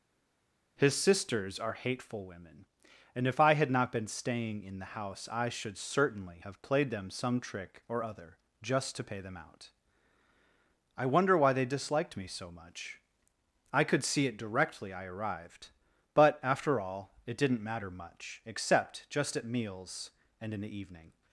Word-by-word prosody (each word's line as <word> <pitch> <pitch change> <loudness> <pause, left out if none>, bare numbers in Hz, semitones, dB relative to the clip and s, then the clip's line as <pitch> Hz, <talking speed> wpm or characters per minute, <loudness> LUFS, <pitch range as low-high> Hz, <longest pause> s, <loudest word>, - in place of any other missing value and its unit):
His 140 -1 +5
sisters 140 - +2
are 110 0 -3
hateful 125 -5 -5
women, 85 -4 -19 0.5
and 125 +1 -1
if 130 +3 0
I 155 0 +9
had 150 -3 +2
not 125 -1 +3
been 115 -3 -2
staying 110 -2 -4
in 95 0 -12
the 95 0 -12
house 100 -3 -8
I 120 +1 -1
should 110 -4 -7
certainly 100 - -1
have 100 -1 -15
played 140 -1 +2
them 100 -5 -7
some 125 -1 -1
trick 100 -7 -11
or 115 0 -3
other 90 -6 -11 0.3
just 135 +2 -1
to - - -6
pay 100 -2 -10
them 95 -2 -13
out. 80 - -18 1.3
I 125 - -2
wonder 180 +6 +6
why 135 -3 +6
they 130 0 +1
disliked 140 +1 -2
me 95 - -8
so 90 0 -9
much. 85 0 -12 0.7
I - - +5
could - - +2
see 145 -2 +3
it 115 -5 -3
directly 115 -2 -1
I 95 0 -9
arrived; 90 -3 -8 0.5
but, 150 0 +8
after 135 +2 +1
all, 95 0 -9
it 120 - -7
didn't 125 -6 +2
matter 110 -3 -6
much, 85 -1 -13
except - - +1
just 145 +1 -1
at 135 - -4
meals 105 -7 -6 0.3
and 110 -1 -6
in 100 - -7
the 105 0 -9
evening. 90 -5 -14
115 Hz, 170 wpm, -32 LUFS, 95-130 Hz, 1.3 s, I